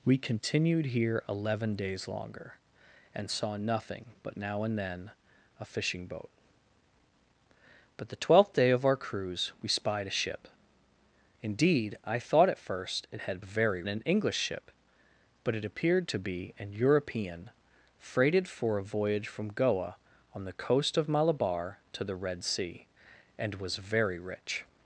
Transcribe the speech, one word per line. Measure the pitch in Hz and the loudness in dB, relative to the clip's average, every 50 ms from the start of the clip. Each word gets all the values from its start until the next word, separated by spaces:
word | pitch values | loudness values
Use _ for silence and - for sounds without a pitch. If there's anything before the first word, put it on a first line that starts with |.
| _ | _
We | 123 131 | 4 2
continued | 131 - - 117 107 - - - 151 160 165 165 165 156 | 4 2 -2 -4 -2 -2 0 2 2 4 4 2 2 0
here | 135 117 117 113 113 113 110 - - | 0 0 2 2 2 0 -2 -2 -4
eleven | 104 101 104 107 107 104 113 110 104 | -4 -2 0 -2 0 0 0 -2 -2
days | 98 101 95 95 92 - | -2 -2 -4 -4 -6 -6
longer, | - 104 104 104 110 107 - - - - _ _ _ _ _ - - - - _ _ _ | -6 -6 -6 -8 -8 -12 -14 -14 -16 -18 _ _ _ _ _ -20 -20 -20 -20 _ _ _
and | - 107 98 | -8 -6 -6
saw | - - - 107 104 | -4 -4 -2 -2 -2
nothing | 104 104 113 113 110 - - 101 - - 117 - _ - | -2 0 0 0 0 0 -6 -10 -10 -10 -16 -20 _ -10
but | 101 104 | -10 -8
now | - 101 101 104 104 110 | -6 -4 -4 -2 0 0
and | 113 110 | 0 0
then | 104 98 92 90 90 90 104 - _ _ _ _ _ _ _ _ - | 0 -2 -4 -6 -8 -10 -14 -18 _ _ _ _ _ _ _ _ -14
a | 90 | -14
fishing | - - 110 98 - - 90 90 | -6 -6 -4 -4 -2 -4 -6 -8
boat; | 85 - - - - _ _ _ _ _ _ _ _ _ _ _ _ _ _ _ _ _ _ _ _ _ _ _ _ _ _ _ - - - _ _ _ | -10 -10 -12 -12 -14 _ _ _ _ _ _ _ _ _ _ _ _ _ _ _ _ _ _ _ _ _ _ _ _ _ _ _ -20 -20 -20 _ _ _
but | - - - | -12 -10 -10
the | - | -10
twelfth | - - - 165 185 202 - - | -8 4 8 8 8 8 8 4
day | 147 127 127 | 4 6 6
of | 127 123 139 | 4 4 4
our | 135 135 | 2 2
cruise | - - - - 98 95 92 90 85 - - - - | 2 -2 -6 -6 -4 -4 -4 -4 -4 -6 -6 -6 -10
we | - 104 | -4 -4
spied | - - _ 110 104 104 101 | -4 -2 _ -2 -2 -2 -4
a | 95 - | -4 -4
ship: | - - 92 - - - - _ _ _ _ _ _ _ _ _ _ _ _ _ _ _ _ _ _ - | -4 -2 -4 -6 -8 -12 -20 _ _ _ _ _ _ _ _ _ _ _ _ _ _ _ _ _ _ -6
indeed | 107 101 104 147 180 175 127 107 104 92 - - | -6 2 4 4 6 6 4 2 -2 -8 -10 -6
I | - 110 | -4 -4
thought | 120 - - - 147 180 190 | -4 0 4 6 6 6 6
at | - - - | 4 -4 -6
first | - 101 92 90 - - - - _ | -6 -6 -6 -4 -6 -8 -8 -8 _
it | - 107 - | -12 -8 -6
had | - 117 104 | -6 -6 -6
very | 104 92 98 110 113 110 95 90 85 | -8 -4 0 2 2 4 2 0 -4
an | 101 101 110 - | -4 -6 -4 0
English | 156 180 214 190 117 - | 0 0 2 2 0 -2
ship, | - - - - - _ - _ _ _ _ _ _ _ _ _ _ _ _ _ _ _ | -2 -4 -4 -6 -8 _ -16 _ _ _ _ _ _ _ _ _ _ _ _ _ _ _
but | 123 113 | -2 -2
it | 110 104 | -2 -4
appeared | 101 _ - - 165 175 185 175 - | -6 _ -2 0 2 2 2 0 -2
to | - 104 | -4 -4
be | 95 98 90 90 92 101 - - | -4 -4 -4 -4 -6 -10 -10 -10
an | 107 101 101 | -10 -8 -2
European | 107 120 135 147 147 143 - - 117 104 90 85 85 95 113 _ _ _ _ _ _ _ _ _ | 2 4 6 6 4 4 0 -4 -4 -4 -4 -6 -12 -14 -16 _ _ _ _ _ _ _ _ _
freighted | _ - - - 127 127 147 165 190 185 - | _ -20 -4 2 4 4 6 4 2 0 0
for | - - 123 113 107 101 | -6 -2 0 0 0 0
a | 98 | -2
voyage | 104 104 107 104 104 104 104 104 - | -2 -2 0 2 2 0 0 -2 -6
from | - - 107 104 101 | -8 -6 -6 -6 0
Goa, | - 131 127 104 92 90 90 92 _ _ _ _ _ _ _ - | 2 2 2 4 2 -2 -6 -10 _ _ _ _ _ _ _ -12
on | 104 95 | -10 -10
the | 95 90 - | -10 -10 -10
coast | - - 127 139 147 - - | 0 2 2 2 2 2 0
of | 170 156 | 0 0
Malabar, | 147 151 147 156 165 156 139 110 95 87 85 87 92 104 _ _ _ - | 2 2 2 4 2 2 2 0 0 0 -2 -4 -6 -10 _ _ _ -8
to | - 101 | -6 -4
the | 101 95 | -4 -4
Red | 90 98 92 90 87 95 | -4 -4 -4 -4 -4 -4
Sea, | - - - 98 85 82 - - _ _ _ - - - - _ _ _ - | -4 -2 -2 -2 -4 -6 -12 -20 _ _ _ -20 -20 -20 -20 _ _ _ -6
and | 113 107 98 | -4 -4 -4
was | 95 95 90 - | -4 -6 -6 -6
very | - 95 98 110 110 113 98 92 85 | -8 -4 0 2 2 2 2 0 -4
rich. | 87 90 87 - _ - - - - _ _ _ _ | -8 -10 -12 -10 _ -8 -8 -8 -8 _ _ _ _